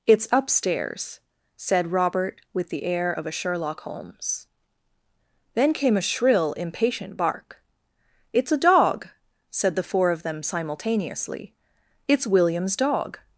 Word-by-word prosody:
"It's 220 0 +7
upstairs," 265 +2 +1 0.4
said 180 -3 0
Robert 185 +1 0
with 180 -2 -3
the - - -6
air 175 0 -1
of 165 - -6
a - - -4
Sherlock 165 -2 -3
Holmes. - - -6 1.1
Then 285 +6 +4
came 260 -8 +2
a - - 0
shrill, 190 - +3
impatient 175 +8 -3
bark. - - -3 0.7
"It's 255 +6 +1
a - - +4
dog!" 355 +5 +5 0.4
said 190 -4 0
the 185 - 0
four 185 0 +2
of 170 -1 -4
them 155 -1 -5
simultaneously. 170 +7 -4 0.5
"It's 280 -1 +3
William's 185 -1 +2
dog." 275 +2 -1
185 Hz, 130 wpm, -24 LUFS, 170-240 Hz, 1.1 s, It's